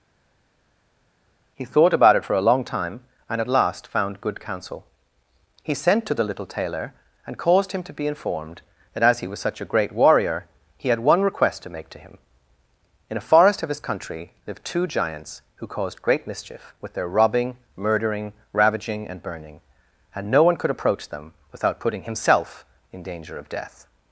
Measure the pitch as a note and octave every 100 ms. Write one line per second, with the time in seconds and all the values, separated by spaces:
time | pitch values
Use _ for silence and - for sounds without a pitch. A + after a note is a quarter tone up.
0 | _ _ _ _ _ _ _ _ _ _
1 | _ _ _ _ _ _ C3 D3+ F3 D#3+
2 | A#2 G2+ - G2+ G2+ C3 A#2+ G#2 F2 A2
3 | _ _ _ A2+ A#2 B2+ F2+ - - A2+
4 | G2+ G2+ A2 G#2 - F#2 - E2 _ _
5 | _ _ _ _ _ _ - C#3+ - G#3+
6 | A3 B2 G#2+ G2+ G2 - F2+ E2 G#2 _
7 | _ _ - B2 E3 F#3 G3 F#3 F3+ D3
8 | D3 D3 G2+ E2+ D#2 E2+ _ _ _ A2
9 | A#2 A#2+ F#2+ G2+ A2 - G2 A2+ G#2 G2+
10 | C#3+ C#3+ F#2+ E2 - _ _ _ C3 A#2
11 | A#2+ F3 G3 G3 G#2+ - F2+ E2+ - F2
12 | D#2+ - _ _ _ _ _ _ _ _
13 | _ A2 - D#3+ F#3+ G3+ C#3+ C#3+ - G2+
14 | - E2 F2 _ - G2 - F3 F3+ A#2+
15 | E2 D2+ - - _ _ A2 - F#2+ -
16 | - C#3+ A2+ G2+ - - - _ G#2 -
17 | F2+ G2 A2 B2 B2 B2+ _ - G#2 G#2+
18 | A2 G#2 G#2 - _ G#2 G#2+ G#2 A2 G#2+
19 | G#2+ F2 F#2 E2 D2+ D2+ _ _ _ _
20 | _ G2+ G2+ C3 E3+ E3 D3+ C3 B2 G2+
21 | - D2 D#2 _ _ - G#2 - A#2 G2+
22 | G2+ A2 - A2+ E2 - _ _ _ F#2
23 | F2+ F2 D#2 D#2 D2+ - - - _ _
24 | _